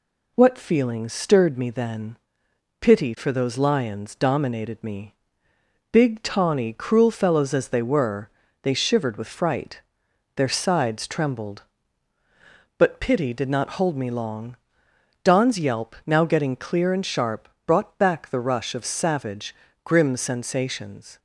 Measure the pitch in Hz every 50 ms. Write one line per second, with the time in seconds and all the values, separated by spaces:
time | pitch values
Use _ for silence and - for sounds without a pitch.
0 | _ _ _ _ _ _ _ - 247 254 254 - - - 180 143 131 120 117 113
1 | 113 113 - - - - 208 190 180 165 131 123 127 123 117 127 120 117 113 110
2 | 107 110 117 _ _ _ _ _ _ _ _ _ _ _ _ _ - 240 226 -
3 | 151 120 113 - - 147 123 131 123 123 113 131 139 143 147 139 123 110 101 101
4 | 101 101 - _ - 131 135 147 147 127 117 113 110 113 110 _ - 110 104 98
5 | 107 104 _ _ _ _ _ _ _ _ _ _ _ _ _ _ _ _ - 226
6 | 247 233 220 214 - - - 208 180 165 151 135 117 113 110 - - - 220 226
7 | 226 226 214 - 202 180 165 151 139 131 147 135 120 - - 120 117 117 143 151
8 | 131 110 101 101 104 _ _ _ _ _ _ _ - 135 139 - - - 240 220
9 | 156 123 104 - 110 - - - 180 165 135 107 - - - - _ _ _ _
10 | _ _ _ _ _ _ _ - 135 127 - - - 196 180 165 131 117 110 110
11 | - - - - 156 143 127 113 107 104 101 - _ _ _ _ _ _ _ _
12 | _ _ _ _ _ _ _ _ _ - - _ _ _ _ _ 170 - - _
13 | - - 262 208 151 123 117 120 139 131 139 139 139 - - - 190 185 160 135
14 | 131 123 120 120 113 110 107 107 113 120 123 _ _ _ _ _ _ _ _ _
15 | _ _ _ _ _ 185 175 196 233 254 233 185 156 135 117 110 113 _ - -
16 | _ - 156 156 170 151 165 156 147 135 127 - - - - 175 175 185 185 190
17 | 185 - - 151 123 113 110 - _ _ _ _ _ - 165 185 214 _ _ _
18 | 202 185 170 - - - - 127 117 131 127 117 - - - 123 107 - - -
19 | - 170 151 139 - 110 98 104 - - - _ _ _ _ _ _ - 165 170
20 | 156 139 127 120 - - 127 123 117 - - 131 127 127 - - 104 101 98 98
21 | 98 - - _